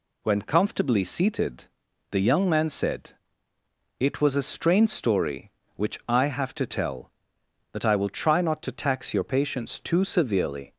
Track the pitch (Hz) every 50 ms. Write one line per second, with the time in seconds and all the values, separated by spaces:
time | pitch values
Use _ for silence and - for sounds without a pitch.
0 | _ _ _ _ _ 110 101 101 - - - 165 196 202 - - 170 135 117 101
1 | 92 - - - 175 208 208 - 87 71 62 - - _ _ _ _ _ _ _
2 | _ _ - 98 98 110 139 175 196 185 160 156 160 156 - - - 80 67 62
3 | - - - _ _ _ _ _ _ _ _ _ _ _ _ _ _ _ _ _
4 | 135 139 - - 147 143 127 143 131 - - - - 170 180 202 226 208 - -
5 | - 120 107 95 85 76 71 65 - - _ _ _ _ _ - 104 104 - -
6 | _ - 120 127 135 147 131 143 139 127 - - 135 - - 113 87 76 67 62
7 | - _ _ _ _ _ _ _ _ _ _ _ _ _ - 104 120 113 104 98
8 | 101 101 - - - 160 151 175 180 165 156 - - - 123 - - 147 131 127
9 | - - - 196 - - 131 135 143 143 - 127 113 - - - _ - 170 180
10 | 190 - - 185 147 117 101 95 85 73 71 71 67 - _